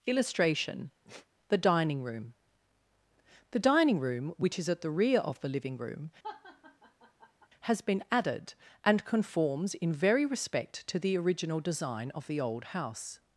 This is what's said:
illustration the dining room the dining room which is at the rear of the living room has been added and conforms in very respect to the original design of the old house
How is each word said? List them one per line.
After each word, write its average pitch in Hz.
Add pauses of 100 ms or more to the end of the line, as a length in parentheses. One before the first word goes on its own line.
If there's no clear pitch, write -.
illustration 196 (580)
the 202
dining 165
room 117 (1160)
the 247
dining 269
room 131
which 180
is 165
at 175
the 160
rear 214
of 143
the 143
living 131
room 143 (1500)
has 233
been 190
added 170 (300)
and 208
conforms 170
in 165
very 202
respect -
to 175
the 190
original 170
design 139
of -
the 151
old 117 (120)
house 123 (160)